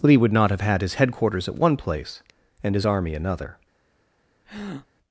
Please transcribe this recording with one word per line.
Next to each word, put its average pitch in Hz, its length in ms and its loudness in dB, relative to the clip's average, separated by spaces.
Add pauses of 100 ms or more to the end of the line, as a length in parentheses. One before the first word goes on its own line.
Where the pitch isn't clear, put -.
Lee 147 140 8
would 113 160 4
not 107 160 4
have 95 120 -2
had 98 200 0
his 95 140 -4
headquarters 113 520 0
at - 80 -8
one 156 220 2
place - 460 -8 (400)
and 101 120 -2
his 101 120 0
army 92 280 -2
another. 82 460 -8 (1500)